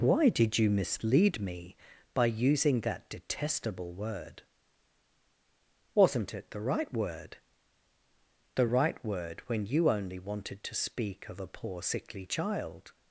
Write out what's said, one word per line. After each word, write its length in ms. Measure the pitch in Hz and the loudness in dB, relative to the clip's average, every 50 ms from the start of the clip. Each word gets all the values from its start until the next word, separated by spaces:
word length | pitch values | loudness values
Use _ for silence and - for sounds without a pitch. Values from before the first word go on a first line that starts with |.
Why 280 | 123 127 180 285 330 247 | 4 4 4 6 6 4
did 280 | - - 120 110 - | 6 4 2 2 4
you 140 | - 110 104 | 2 4 4
mislead 680 | 104 101 90 - - - - 110 120 160 202 208 - - | 4 2 2 -2 -4 -4 0 4 6 6 6 4 2 0
me 380 | 104 92 90 87 87 87 - _ - - - - _ _ _ | -4 -4 -4 -8 -10 -14 -18 _ -20 -20 -20 -20 _ _ _
by 100 | - 120 | 2 2
using 560 | 120 113 110 120 135 151 139 - 151 131 117 | 2 2 2 2 2 4 4 4 2 2 2
that 260 | - 110 92 85 - | 0 -2 -4 -4 -8
detestable 880 | _ - - _ - - - 147 151 - - - 113 92 92 90 87 87 | _ -12 -12 _ -10 -6 -4 -4 -4 -4 -2 -4 -4 -4 -4 -8 -8 -6
word?" 480 | 92 104 110 107 90 78 - - - _ _ _ _ _ _ _ _ _ _ _ _ _ _ _ _ _ _ _ _ _ _ _ _ _ _ _ _ _ _ _ | -6 -4 -4 -4 -6 -8 -10 -14 -20 _ _ _ _ _ _ _ _ _ _ _ _ _ _ _ _ _ _ _ _ _ _ _ _ _ _ _ _ _ _ _
"Wasn't 400 | 214 196 156 - 123 104 - - | 6 6 6 6 -2 -4 -4 -6
it 160 | 98 - _ | -10 -10 _
the 100 | - 104 | -8 -4
right 320 | 107 120 156 254 320 - | -2 -2 -2 -2 -4 -4
word?" 460 | - 113 104 90 80 80 80 - - - _ _ _ _ _ _ _ _ _ _ _ _ _ _ _ _ _ _ _ _ _ _ _ | -2 -2 -2 -2 -4 -8 -12 -16 -18 -20 _ _ _ _ _ _ _ _ _ _ _ _ _ _ _ _ _ _ _ _ _ _ _
"The 120 | - 123 | 0 2
right 400 | 113 117 123 143 165 - - - | 4 4 2 2 2 -2 -4 -4
word 380 | 107 101 90 85 85 82 - - | -4 -4 -4 -4 -8 -10 -12 -6
when 180 | - 120 110 104 | -4 -2 -2 -2
you 240 | 101 127 156 170 147 | 0 0 2 2 2
only 300 | 110 104 98 90 92 92 | 2 2 -2 -6 -8 -8
wanted 440 | 92 98 104 107 101 - 101 101 - | -8 -6 -8 -6 -6 -10 -12 -10 -12
to 100 | - - | -8 -6
speak 540 | - - - _ - 113 101 92 _ - - | -6 -6 -6 _ -4 -4 -4 -4 _ -12 -14
of 120 | 95 98 | -10 -10
a 60 | 95 | -10
poor 340 | 90 - - - 107 92 87 | -10 -10 -10 -8 -8 -8 -6
sickly 460 | - - - 110 - - - 101 92 | -6 -4 -4 -6 -6 -8 -12 -12 -8
child! 680 | - - - 170 208 214 156 95 82 85 87 _ - _ _ _ _ | -6 -4 -4 -2 -2 -2 -4 -4 -6 -8 -12 _ -20 _ _ _ _